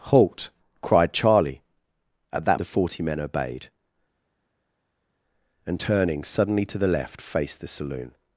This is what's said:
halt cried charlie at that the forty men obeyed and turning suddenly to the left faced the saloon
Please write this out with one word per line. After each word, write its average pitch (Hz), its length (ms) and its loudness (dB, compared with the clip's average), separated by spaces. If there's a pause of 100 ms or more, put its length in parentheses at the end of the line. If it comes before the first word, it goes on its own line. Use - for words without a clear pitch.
halt - 440 4 (320)
cried 85 320 4
charlie 98 480 2 (720)
at 80 120 -4
that 87 140 2
the - 80 -4
forty 90 400 -2
men 78 160 -2
obeyed 65 480 -6 (2000)
and 87 160 -4
turning 87 460 0
suddenly 104 400 0
to 98 140 -8
the 95 100 0
left 71 320 -4
faced - 400 -4
the 71 80 -10
saloon 65 480 -8 (200)